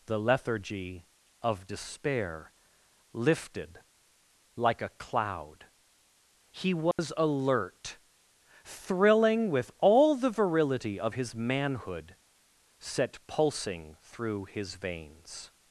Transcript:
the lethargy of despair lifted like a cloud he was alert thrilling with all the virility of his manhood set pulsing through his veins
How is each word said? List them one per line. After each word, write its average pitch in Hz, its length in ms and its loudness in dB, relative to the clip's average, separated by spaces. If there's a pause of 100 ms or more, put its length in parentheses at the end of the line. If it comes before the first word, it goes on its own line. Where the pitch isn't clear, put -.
the 110 140 0
lethargy 104 880 -2 (340)
of 98 280 -4
despair 98 840 -6 (600)
lifted 113 680 -2 (720)
like 117 260 0
a 98 80 -6
cloud 90 760 -6 (840)
he 185 220 -2
was 160 440 0
alert 135 840 0 (680)
thrilling 220 840 4
with 127 280 0
all 269 360 8
the 254 160 0
virility 151 680 0
of 107 160 -2
his 120 220 -6
manhood 117 840 -4 (600)
set - 480 -4
pulsing 87 760 -2
through 104 440 -6
his 92 300 -8
veins 80 760 -12 (200)